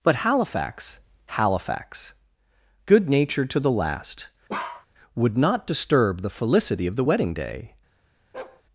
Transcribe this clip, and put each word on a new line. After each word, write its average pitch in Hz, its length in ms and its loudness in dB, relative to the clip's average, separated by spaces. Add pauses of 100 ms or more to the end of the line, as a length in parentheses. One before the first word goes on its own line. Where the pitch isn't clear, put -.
But 160 120 4
Halifax 202 880 -2 (280)
Halifax, - 840 -2 (720)
good 196 240 6
natured 139 440 0
to 147 80 0
the 135 120 2
last, 80 560 -4 (880)
would 117 220 2
not 185 280 2
disturb 113 560 2
the 98 80 -6
felicity 113 560 0
of 92 100 -2
the 127 80 0
wedding 127 300 0
day. 65 440 -10 (1000)